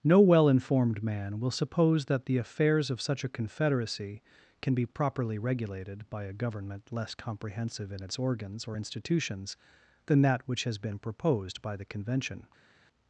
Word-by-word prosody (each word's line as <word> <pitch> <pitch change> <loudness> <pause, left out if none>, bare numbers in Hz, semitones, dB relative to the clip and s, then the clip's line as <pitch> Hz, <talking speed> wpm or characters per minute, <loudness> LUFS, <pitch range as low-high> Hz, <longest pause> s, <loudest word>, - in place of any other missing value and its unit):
No 170 +6 +9
well 170 -6 +10
informed 125 -5 +3
man 105 -1 -4
will 125 +2 -1
suppose 160 +3 +3
that 135 -2 0
the 130 -1 +1
affairs 150 +4 +2
of 130 -4 -3
such 145 -2 -2
a 135 - -3
confederacy 115 -4 -2 0.4
can 140 -2 0
be 125 -1 +1
properly 130 -5 -2
regulated 105 -3 -5
by 105 -1 -7
a 95 -1 -9
government 105 0 -7
less 115 -2 -5
comprehensive 110 -1 -7
in 100 -1 -9
its 95 -1 -6
organs 115 -4 -4
or 110 -1 -7
institutions 105 -2 -3 0.5
than 145 -3 +6
that 130 -2 +4
which 125 -2 -2
has 115 -4 -3
been 105 -1 -6
proposed 110 - -2
by 105 -2 -6
the 100 - -12
convention. 120 +6 -4
115 Hz, 165 wpm, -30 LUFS, 105-135 Hz, 0.5 s, well